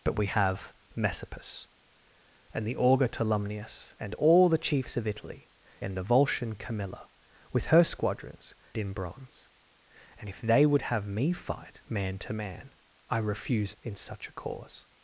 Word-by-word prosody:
But - - 0
we 105 - +2
have 100 -2 0 0.2
Messapus, - - -2 0.9
and 110 - -3
the 115 - -2
augur 130 +1 +5
Tolumnius, 105 -1 -3
and 105 -1 -6
all 175 +4 +8
the 160 - +4
chiefs 145 -6 0
of 115 -2 -1
Italy, 105 0 -7 0.3
and 95 0 -5
the 95 - -2
Volscian 120 -1 +3
Camilla, 105 -2 -7 0.4
with - - 0
her 165 +2 +9
squadrons - - -2 0.2
in 100 -3 -3
bronze. 100 +7 -9 0.7
And 105 - -10
if 95 - -12
they 120 +6 +6
would 145 -2 +4
have 110 -4 -2
me 115 - 0
fight 180 - -8
man 95 -3 -2
to 105 - -6
man, 105 -4 -7 0.4
I - - +1
refuse 105 0 -1
in 110 -4 -6
such - - -3
a - - -22
cause. - - -9
110 Hz, 155 wpm, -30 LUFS, 100-130 Hz, 0.9 s, her